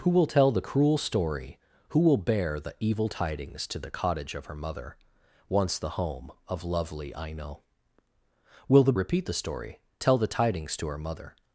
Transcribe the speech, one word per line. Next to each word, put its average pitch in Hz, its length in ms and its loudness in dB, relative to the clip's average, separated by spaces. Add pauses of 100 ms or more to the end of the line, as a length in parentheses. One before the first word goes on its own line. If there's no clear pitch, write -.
Who - 80 2
will 175 160 6
tell 135 260 6
the 101 100 2
cruel 147 360 2
story, 76 640 -2 (300)
Who 151 100 4
will 160 180 6
bear 87 420 0
the - 200 -10
evil 107 280 0
tidings 71 600 -4
To - 100 -8
the 69 140 -8
cottage 80 420 -4
of 71 140 -10
her 78 80 -10
mother, 76 420 -8 (500)
Once 95 300 2
the 78 140 -4
home 69 400 -4 (160)
of 87 160 -4
lovely 80 500 -4
Aino? 78 480 -10 (1040)
Will 139 160 8
the 127 100 4
repeat 92 360 -2
the 85 80 -4
story, 62 460 -8 (180)
Tell 131 180 4
the 110 100 2
tidings 95 520 -2
to 85 80 -4
her 73 100 -4
mother? 78 400 -8 (180)